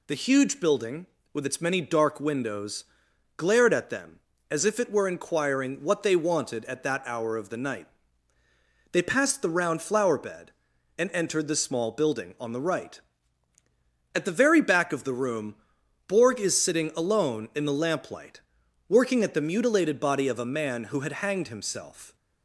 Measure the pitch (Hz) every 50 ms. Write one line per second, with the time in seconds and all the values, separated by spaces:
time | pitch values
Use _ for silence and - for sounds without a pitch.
0 | _ - 147 - - 240 262 285 277 190 - - 175 160 147 131 117 113 131 160
1 | 185 _ _ _ _ _ _ 151 139 139 - - 165 170 185 185 147 - 165 156
2 | 151 143 - - 139 151 147 135 120 110 104 104 101 104 - - - _ _ _
3 | _ _ _ _ _ _ _ - 151 185 214 247 247 233 165 123 - - 120 98
4 | 87 80 82 _ _ _ _ _ _ _ 156 147 170 214 208 - 247 - 202 208
5 | 196 190 180 170 - - 170 156 147 143 135 135 131 127 135 - 143 160 202 202
6 | - 208 185 175 151 175 170 156 127 - 120 113 113 - 131 127 - 139 135 135
7 | - 123 120 117 113 113 110 113 104 101 117 113 131 139 127 95 80 _ _ _
8 | _ _ _ _ _ _ _ _ _ _ _ _ _ _ _ _ _ _ - 180
9 | 175 - - 262 277 269 - - - 175 165 175 180 170 160 156 - - 202 214
10 | 208 185 147 117 - 104 82 82 85 - _ _ _ _ _ _ _ _ _ -
11 | 170 190 - 180 165 156 - 156 156 143 156 - - - 135 123 117 113 113 -
12 | 156 156 147 113 92 90 92 _ 123 117 117 123 139 180 180 135 85 - - -
13 | _ _ _ _ _ _ _ _ _ _ _ _ _ _ _ _ _ _ _ _
14 | _ _ _ 185 180 202 165 175 262 302 339 311 - - 185 175 170 - 160 127
15 | 110 135 127 120 135 127 117 110 107 107 104 _ _ _ _ _ _ _ _ _
16 | _ - 185 220 247 254 247 247 202 180 - - - - 165 165 156 156 - 165
17 | 165 185 214 214 180 135 113 107 107 - _ 147 147 147 143 143 165 165 160 147
18 | - - 101 80 71 - - - _ _ _ _ _ _ _ _ _ _ 180 240
19 | 254 - 254 247 208 151 - 160 147 156 175 226 233 247 214 196 170 151 147 117
20 | 151 143 143 135 139 131 120 110 120 120 135 156 151 139 123 117 113 101 139 139
21 | 135 151 147 - - 202 196 190 160 - 113 104 - - - 101 82 71 - -
22 | - - _ _ _ _ _ _